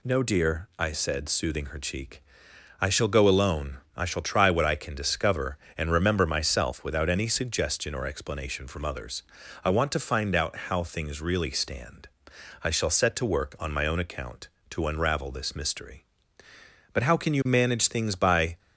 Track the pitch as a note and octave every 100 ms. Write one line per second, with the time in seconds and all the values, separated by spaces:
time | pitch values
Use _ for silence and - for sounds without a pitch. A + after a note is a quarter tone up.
0 | B2+ C3 A#2 F#2+ D#2+ D#2+ - - D#2+ D#2
1 | - C#2 D2 - E2+ D#2 C#2 C#2+ - C2+
2 | B1 - _ - - - - - F#2+ -
3 | A2+ A2 G2+ F#2+ G2+ D#2+ C#2+ C#2 _ -
4 | F2+ F2+ - A2 G2 E2 D2+ D2+ - C#2+
5 | C#2+ - G#2+ E2+ C2+ C#2 - - E2 E2
6 | G2 G#2 E2+ D#2 D#2 - C2+ - C#2+ D2+
7 | E2 F2+ A2+ - B2+ - D2 - D2+ C#2
8 | C2+ C2+ - C#2+ C2+ - C2+ - D2+ C2+
9 | G1+ - _ - - - F2+ G2+ C#3+ D#3
10 | - A#2 G#2 F2 D#2+ - - F2+ E2 -
11 | D2+ D2 E2 F2+ D2+ - - C2+ A#1 -
12 | - _ - - - - E2 E2 D2+ -
13 | A#2 - A#2+ D2+ - - E2 D2 D2+ E2+
14 | F2+ - B1 A1+ - _ _ - D#2 D#2
15 | D#2+ D2+ C2+ C2 - - D2+ - - -
16 | _ _ _ - - - - - _ -
17 | B2+ E3+ E3 D3 C3 B2 B2 A#2+ - A#2
18 | A2 G2 F#2 F2 E2 E2+ _